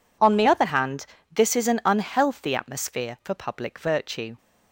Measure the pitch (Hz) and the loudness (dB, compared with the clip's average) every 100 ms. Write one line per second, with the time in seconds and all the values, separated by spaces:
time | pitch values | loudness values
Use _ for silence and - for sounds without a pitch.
0 | _ _ 214 208 226 339 220 139 131 139 | _ _ 4 6 4 4 2 0 -2 -6
1 | - - _ 165 226 247 233 233 - 208 | -12 -20 _ 0 2 2 0 0 2 0
2 | 180 254 285 - 147 127 - 135 - 127 | 0 0 0 0 -4 -4 -6 -10 -8 -6
3 | 120 120 - 196 - - 120 - 160 156 | -8 -10 -10 -8 -8 -8 -10 -6 -2 -2
4 | - - 113 117 _ _ _ | -4 -10 -10 -12 _ _ _